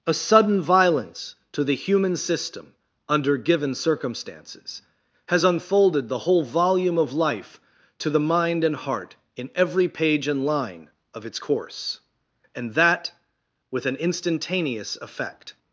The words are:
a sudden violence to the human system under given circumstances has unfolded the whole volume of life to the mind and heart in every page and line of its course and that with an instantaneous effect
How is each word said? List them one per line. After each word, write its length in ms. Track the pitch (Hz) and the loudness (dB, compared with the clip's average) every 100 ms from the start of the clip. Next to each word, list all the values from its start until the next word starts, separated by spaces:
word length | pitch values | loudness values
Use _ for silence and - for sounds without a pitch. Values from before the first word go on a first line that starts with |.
| - | -2
a 80 | |
sudden 480 | 160 - 220 208 196 | -4 4 6 6 2
violence 720 | 151 185 185 147 92 - - - _ | 4 4 6 2 -2 -12 -16 -18 _
to 120 | - | -4
the 120 | 139 | 0
human 420 | 139 - 196 190 175 | 0 2 2 2 -4
system 560 | - 165 - - 78 _ _ _ - | -2 -4 -4 -12 -18 _ _ _ -2
under 300 | 147 139 139 | 0 2 0
given 380 | 113 165 143 | 2 2 0
circumstances 1040 | 127 160 151 127 110 - 80 - - - - _ _ _ _ - | -2 0 0 -4 -8 -12 -16 -20 -18 -18 -18 _ _ _ _ -2
has 160 | 175 | 2
unfolded 680 | 185 175 - 202 196 151 117 | 4 2 2 4 4 2 -2
the 100 | 127 | -4
whole 240 | 165 180 | 2 2
volume 540 | 127 147 180 185 180 165 | 2 0 2 2 2 0
of 160 | 143 | 0
life 460 | 143 160 107 - - _ _ _ _ | 0 0 -2 -8 -20 _ _ _ _
to 100 | 151 | -2
the 100 | 147 | 0
mind 440 | 151 170 170 170 | 2 2 2 2
and 120 | 160 | 0
heart 400 | 147 143 113 87 - _ | 0 -4 -6 -6 -20 _
in 160 | - 123 | -12 -8
every 340 | 180 180 175 180 | 0 0 2 0
page 400 | - 160 151 143 | 2 0 2 0
and 160 | 139 | -2
line 460 | 139 151 117 85 78 _ _ | 0 -2 -4 -10 -20 _ _
of 100 | 117 | -14
its 160 | 110 - | -12 -10
course 600 | - 131 80 - - - _ _ _ _ _ | -2 -2 -2 -10 -10 -10 _ _ _ _ _
and 200 | - 120 | -10 -4
that 360 | 110 170 170 - _ _ _ _ _ _ | 2 2 2 -4 _ _ _ _ _ _
with 140 | 131 131 | -4 -4
an 100 | 135 | -2
instantaneous 1000 | 170 175 175 160 - 185 156 113 98 - | -2 -2 -2 -4 -2 -2 -2 -4 -8 -10
effect 520 | 127 - 120 - - - _ | -12 -8 -8 -8 -20 -20 _